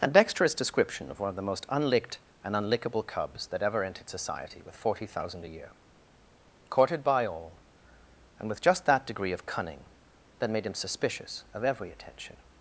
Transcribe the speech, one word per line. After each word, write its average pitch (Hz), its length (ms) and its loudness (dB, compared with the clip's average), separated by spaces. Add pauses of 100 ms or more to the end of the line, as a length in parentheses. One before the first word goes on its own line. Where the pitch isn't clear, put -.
A 127 40 2
dexterous 175 480 6
description - 560 0
of - 80 -10
one 101 100 0
of 92 60 -6
the 95 80 -4
most 98 260 -2
unlicked 135 520 0 (220)
and 98 120 -2
unlickable 107 500 0
cubs - 420 -6
that 92 140 -4
ever 104 220 0
entered 95 260 -8
society 80 560 -8
with 87 80 -16
forty 110 320 -2
thousand 90 400 -8
a 85 40 -12
year; 80 260 -12 (960)
courted 139 340 4
by 131 220 4
all, 85 360 -8 (760)
and 110 80 -8
with 107 140 -4
just 180 240 4
that 135 220 4
degree 98 260 -2
of - 140 -6
cunning 80 400 -6 (520)
that 113 120 -2
made 110 160 0
him 98 80 -4
suspicious - 720 -6 (100)
of 107 100 -4
every 123 260 0
attention. - 460 -16 (240)